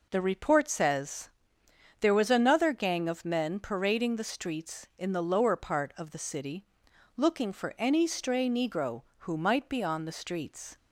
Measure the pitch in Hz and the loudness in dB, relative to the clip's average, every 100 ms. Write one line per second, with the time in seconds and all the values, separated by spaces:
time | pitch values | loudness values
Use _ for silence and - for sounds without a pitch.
0 | _ 190 185 190 - 302 294 - 156 139 | _ -2 0 -2 4 4 4 2 2 2
1 | 143 - - _ _ _ _ _ - _ | -4 -12 -16 _ _ _ _ _ -20 _
2 | 214 202 214 247 240 311 330 247 196 175 | 4 4 6 6 6 6 4 0 -2 0
3 | 165 165 170 170 156 196 - 196 196 226 | -2 -4 -2 0 0 -4 -4 -2 0 0
4 | 240 226 220 - 180 156 160 - - - | 0 -2 -6 -8 -6 -6 -8 -16 -18 -8
5 | 185 185 170 185 240 175 - 156 143 - | -2 -2 0 2 2 0 0 -2 -2 -8
6 | 160 156 - 147 139 175 _ _ _ _ | -12 -10 -8 -6 -6 -8 _ _ _ _
7 | _ - 311 320 214 - 175 - 240 311 | _ 0 0 0 -4 -4 -8 -4 0 2
8 | 330 - - 254 254 240 247 175 135 117 | 2 -2 -2 -2 0 0 -2 -2 -4 -6
9 | _ _ - 160 180 262 - 262 175 160 | _ _ -6 -2 0 0 -2 -4 -2 -4
10 | 160 - - 175 127 - - - _ | -6 -10 -8 -8 -8 -12 -16 -18 _